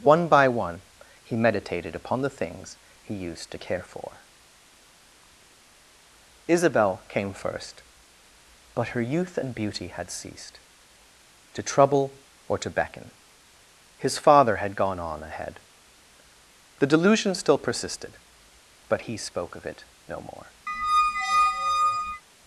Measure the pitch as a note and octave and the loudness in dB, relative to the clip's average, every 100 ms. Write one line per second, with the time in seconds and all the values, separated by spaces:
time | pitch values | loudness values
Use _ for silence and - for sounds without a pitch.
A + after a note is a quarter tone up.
0 | B2 D#3+ E3+ D3 C3+ A#2+ F2+ F2 - - | 8 6 8 6 6 2 -4 -6 -16 -20
1 | - - - A#2 A#2 G#2 - F2 E2+ F2 | -20 -20 -6 2 2 2 -4 -8 -6 -10
2 | - A#2+ C#3 - E2+ - - - - - | -6 -4 -4 -6 -8 -8 -16 -20 -20 -20
3 | - G#2 F2 D#2+ - E2+ - F2+ - - | -10 -8 -8 -12 -14 -14 -6 -8 -6 -14
4 | - - - _ - _ _ _ - _ | -16 -16 -20 _ -20 _ _ _ -20 _
5 | - - - - - _ _ _ _ _ | -20 -20 -20 -20 -20 _ _ _ _ _
6 | _ - - - - E3+ E3+ A#2+ G2+ F#2 | _ -20 -20 -16 0 2 4 4 2 0
7 | - A2 G2+ G2 - - - - - - | -6 -4 -4 -6 -8 -8 -12 -20 -20 -20
8 | _ _ _ _ - - - - A#2 B2 | _ _ _ _ -20 -20 -10 -6 -4 -4
9 | A#2 D#3 F3+ - C3+ A#2 G#2 - F2+ - | -2 -2 -4 -6 -6 -6 -6 -6 -10 -10
10 | F2+ - - - - - - _ _ - | -12 -12 -14 -18 -20 -20 -20 _ _ -20
11 | - _ _ - - - - - C#3 C#3 | -20 _ _ -20 -14 -10 -2 4 6 4
12 | C3+ - - _ - G2+ - E2+ D#2+ - | 0 -8 -20 _ -6 -6 -2 -4 -4 -8
13 | - - _ _ _ _ _ _ _ - | -18 -20 _ _ _ _ _ _ _ -6
14 | C3+ - - C#3+ A#2+ F#2+ G2+ G2 G2 F2+ | -6 2 6 8 6 2 -4 -2 -2 -2
15 | E2+ D2+ D#2 - D#2 - - _ _ _ | -8 -8 -10 -12 -12 -14 -20 _ _ _
16 | _ - - - _ _ _ - C#3 D#3 | _ -20 -20 -20 _ _ _ -2 2 4
17 | F#3 G#3+ G#3 F3 - C#3 - A2+ F2+ - | 6 4 2 -2 2 2 2 -4 -6 -10
18 | - - - - - - _ _ _ G#2+ | -14 -18 -20 -20 -20 -20 _ _ _ -4
19 | - G#2+ - - F2 F2 E2 - - - | -4 -10 -8 -8 -8 -10 -14 -14 -20 -20
20 | - D#2 - - - - - C6+ C6+ C6+ | -12 -12 -12 -18 -20 -14 -10 -6 0 2
21 | C6+ C6+ C6+ C6+ C6+ C6+ C6+ C6+ C6+ C6+ | 2 0 0 2 2 2 -2 2 0 0
22 | C6+ C6+ _ _ | -6 -12 _ _